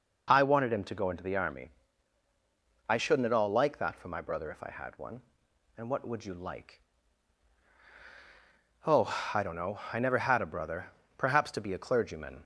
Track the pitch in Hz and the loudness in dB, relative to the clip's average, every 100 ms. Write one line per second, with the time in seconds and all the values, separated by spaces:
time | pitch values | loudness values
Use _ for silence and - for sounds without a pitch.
0 | _ _ - 135 139 143 127 107 95 104 | _ _ 4 6 8 6 4 0 -2 -2
1 | 95 85 90 98 85 65 64 _ _ _ | -2 -2 -2 0 -2 -4 -14 _ _ _
2 | _ _ _ _ _ _ _ _ - 113 | _ _ _ _ _ _ _ _ -2 0
3 | - 147 120 117 104 104 143 - 82 - | 2 2 4 2 4 2 2 0 -6 -4
4 | 92 82 78 78 76 - - - 64 - | -10 -8 -4 -6 -6 -8 -12 -10 -12 -12
5 | 62 123 _ _ _ _ _ - 117 135 | -14 -14 _ _ _ _ _ -14 -6 -6
6 | 107 113 101 87 90 64 - - _ _ | -4 -8 -8 -8 -8 -10 -16 -20 _ _
7 | _ _ _ _ _ _ _ _ - - | _ _ _ _ _ _ _ _ -20 -20
8 | - - - - _ _ _ _ - 147 | -20 -20 -20 -20 _ _ _ _ 4 4
9 | 101 - - 107 98 85 90 104 - 113 | 4 -2 -2 -2 -2 -4 -4 -6 -6 -2
10 | 127 127 120 120 87 87 80 85 - _ | 0 2 4 2 2 -6 -6 -6 -8 _
11 | _ - 135 147 147 - 104 90 - 123 | _ -4 2 2 2 -6 -4 -6 0 0
12 | 104 80 71 65 | 0 -6 -10 -12